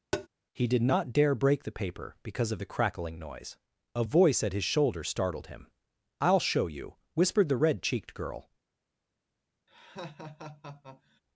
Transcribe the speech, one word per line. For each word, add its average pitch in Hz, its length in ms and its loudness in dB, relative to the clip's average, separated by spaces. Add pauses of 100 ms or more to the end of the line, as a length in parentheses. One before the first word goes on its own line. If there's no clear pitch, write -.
(520)
He 120 140 0
did 117 160 4
not 127 320 2
dare 147 220 4
break 139 280 2
the - 80 -6
paper - 520 -6
because 110 280 -2
of 95 80 -4
the 95 80 -6
crackling 87 540 -2
noise. 71 380 -12 (380)
A 120 80 0
voice 139 420 4
at 95 100 -2
his 98 100 -2
shoulder 107 400 0
startled 85 440 -4
him. 58 220 -16 (500)
"I'll 175 200 4
show 104 280 0
you," 69 280 -10 (180)
whispered 175 360 2
the 127 80 2
red 139 260 2
cheeked - 320 -4
girl. 69 360 -8 (2750)